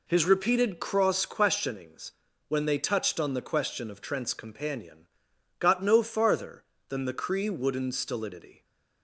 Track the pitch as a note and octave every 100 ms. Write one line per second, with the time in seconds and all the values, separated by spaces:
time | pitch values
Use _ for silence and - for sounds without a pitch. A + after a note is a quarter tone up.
0 | _ F3 D#3+ F#3+ A3+ B3 A#3+ F3 - G3
1 | F#3+ F#3 - - G3+ - C3 G#2 E2 D#2+
2 | - _ _ _ _ D3+ D3+ D3 - G3+
3 | - - C#3+ C3 B2 D#3 C3 - A2+ G2+
4 | - C#3 A#2+ - A2+ - D3+ C3+ E2+ D#2+
5 | E2 _ _ _ _ _ F3 F#3 G3 A3+
6 | - A3 A3 C#3+ F#2 - _ _ _ C3+
7 | C3 B2+ - F#3+ G#3+ D#3+ C3 B2+ C3 A#2+
8 | - A#2+ G#2+ F2 - - _ _ _ _